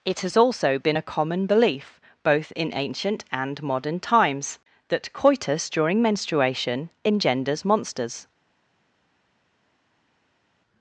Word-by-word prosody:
It 185 0 -3
has 185 -2 -5
also 225 - +4
been 155 +2 +1
a 155 - 0
common 170 +5 -2
belief 205 - +2 0.2
both 155 0 +2
in 165 -1 -3
ancient 140 +10 -3
and 135 +3 -4
modern 150 +4 -3
times 145 -12 +2 0.3
that - - -3
coitus 245 - +2
during 165 +8 +1
menstruation 150 - 0
engenders 150 -8 +1
monsters. 195 - -2
155 Hz, 105 wpm, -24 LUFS, 140-205 Hz, 0.3 s, also